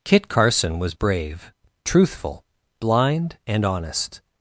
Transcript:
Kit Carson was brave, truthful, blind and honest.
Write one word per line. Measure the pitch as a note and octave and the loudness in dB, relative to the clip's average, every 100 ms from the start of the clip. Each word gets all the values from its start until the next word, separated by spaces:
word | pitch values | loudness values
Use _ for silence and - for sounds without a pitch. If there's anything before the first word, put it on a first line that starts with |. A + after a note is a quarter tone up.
Kit | - G3+ - | 4 2 2
Carson | - A2+ - F2 E2 | 2 2 2 -2 -4
was | F2 | -6
brave, | E2 G#2 F#2 D2+ D#2+ - _ _ _ | -2 -2 -2 -4 -10 -18 _ _ _
truthful, | - F3 F#3+ - D#2 - _ _ _ _ | 0 4 4 0 -10 -10 _ _ _ _
blind | A2 A2+ C3+ D#3 E3 - - | 0 2 2 0 -4 -8 -4
and | G#2+ | 0
honest. | G2+ F#2 D#2+ - - - _ _ | 0 -2 -6 -8 -8 -14 _ _